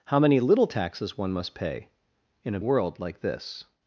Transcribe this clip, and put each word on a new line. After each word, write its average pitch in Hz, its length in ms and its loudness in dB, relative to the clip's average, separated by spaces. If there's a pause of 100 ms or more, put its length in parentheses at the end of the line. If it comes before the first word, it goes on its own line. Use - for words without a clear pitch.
How 143 140 2
many 143 200 6
little 190 280 4
taxes 95 500 -6
one 95 140 -2
must 90 220 -4
pay, 69 340 -8 (560)
in 107 120 -4
a 98 40 -4
world 107 420 -2
like 87 200 -8
this! - 460 -8 (200)